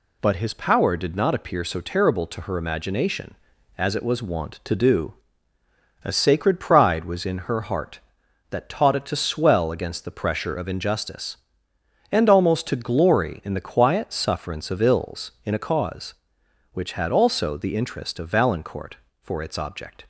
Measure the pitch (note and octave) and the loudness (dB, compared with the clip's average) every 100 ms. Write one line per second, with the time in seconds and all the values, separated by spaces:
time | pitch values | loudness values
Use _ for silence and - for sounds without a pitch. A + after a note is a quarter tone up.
0 | _ _ G#2+ F#2 A2 - - A#3 C3+ F2 | _ _ 0 0 -4 -4 0 2 4 0
1 | F2+ F2 B2+ - - F2+ E2+ F2+ - F#3+ | -4 0 0 0 -4 -6 -4 -6 -4 2
2 | G3+ G2 E2+ - F2 F2+ E2 D#2+ F#2+ G2 | 2 2 -4 -8 -4 -4 -2 -4 -2 -2
3 | F#3+ - - - _ _ _ - F#2+ G2+ | -2 -4 -10 -20 _ _ _ -2 -2 0
4 | A#2 A#2+ G2+ E2 D2+ - - G2+ B2 G2 | -2 -2 -2 -4 -6 -10 -4 2 4 4
5 | D2+ - _ _ _ _ _ _ _ _ | 0 -12 _ _ _ _ _ _ _ _
6 | - - - D#3 G3 F#3 - D#3+ G#2 E2 | -6 0 2 4 2 0 4 6 6 2
7 | D#2+ F2 F#2+ F#2 F2+ A#2 G2+ F2+ C2+ - | -4 -6 -6 -6 -4 -6 -4 -6 -6 -14
8 | _ _ _ _ _ G2 - - C#3+ C#3 | _ _ _ _ _ -10 -10 2 2 2
9 | C#3 D3 - - D#3 G#2+ E2 E2+ F2 E2+ | -4 -4 -4 2 4 4 2 -4 -6 -6
10 | - - F2+ E2+ F2+ D#2 F2 F#2+ G2+ G#2+ | -12 -4 -2 -2 -4 -6 -4 -4 -2 -4
11 | - - - - _ _ _ _ _ _ | -6 -10 -12 -14 _ _ _ _ _ _
12 | _ G#3 A3+ G3 F3+ D#3+ - B2+ A#2 B2 | _ 2 6 6 6 2 0 -4 0 4
13 | F3+ B2+ D#2 D2 G2+ F#2+ - - B2 F#3 | 6 4 2 -6 -4 -4 -2 4 4 4
14 | - - - F2 - D#2+ - F#2 A#2 A2 | -2 -4 -2 -2 -4 -8 -6 0 2 2
15 | - - - _ - G#2 - D#3+ G2 - | -2 -12 -14 _ -4 -4 -2 -2 -2 -8
16 | - - _ _ _ _ _ - F2 - | -16 -20 _ _ _ _ _ -8 -6 -4
17 | E2+ C#3 A#3+ - D#2 D2 G2 G#2+ B2+ - | 0 2 2 0 -4 -4 -4 -2 -4 -6
18 | - - E2+ G#2+ B2 F2 - D2+ D2+ - | -10 -10 -2 2 2 0 -6 -12 -12 -18
19 | _ _ - E2+ D#2 - D2 - - - | _ _ -8 -8 -6 -6 -8 -10 -14 -16